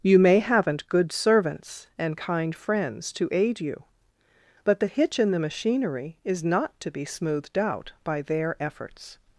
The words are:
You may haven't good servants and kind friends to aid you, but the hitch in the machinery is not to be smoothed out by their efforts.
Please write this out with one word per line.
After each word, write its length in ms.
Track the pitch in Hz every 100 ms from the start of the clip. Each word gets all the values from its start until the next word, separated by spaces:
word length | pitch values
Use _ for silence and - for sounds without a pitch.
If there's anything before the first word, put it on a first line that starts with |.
You 160 | 190 190
may 200 | 185 196
haven't 500 | 220 233 165 147 -
good 220 | 180 170
servants 760 | - 220 220 165 151 - - - -
and 200 | 165 156
kind 400 | - 170 160 160
friends 560 | - 214 151 107 -
to 140 | - 180
aid 300 | 180 220 233
you, 240 | 151 117 - _ _ _ _ _ _ _
but 160 | - 202
the 80 | 202
hitch 320 | - 320 -
in 120 | 214
the 80 | 180
machinery 800 | 151 - 220 254 226 131 147 -
is 200 | 185 180
not 360 | 165 180 302 _
to 100 | 170
be 160 | 143 143
smoothed 520 | - 160 151 - 190
out 340 | 208 107 - _
by 180 | - 151
their 340 | 143 156 160 -
efforts. 600 | 147 - - - - - _